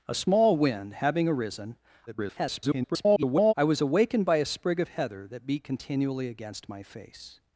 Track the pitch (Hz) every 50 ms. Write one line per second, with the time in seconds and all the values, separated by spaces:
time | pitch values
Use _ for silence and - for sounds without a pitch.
0 | _ - 120 - - 185 190 220 226 226 185 147 147 139 113 98 98 101 101 -
1 | 135 143 151 170 165 165 156 127 113 104 - - 101 110 120 _ _ _ _ _
2 | _ 117 110 117 104 95 - - 165 135 - - - 139 147 131 131 _ 127 -
3 | - 208 208 156 143 127 127 165 208 220 220 - 147 156 156 139 151 135 143 190
4 | 233 240 - 226 190 175 165 151 143 - - - _ 180 175 170 170 - - -
5 | 143 113 101 95 98 98 120 120 117 131 139 151 - - 135 123 - - 143 135
6 | 139 135 135 131 131 123 113 107 110 107 98 - - - 101 101 101 - - 113
7 | 98 - - - - - - _ _ _ _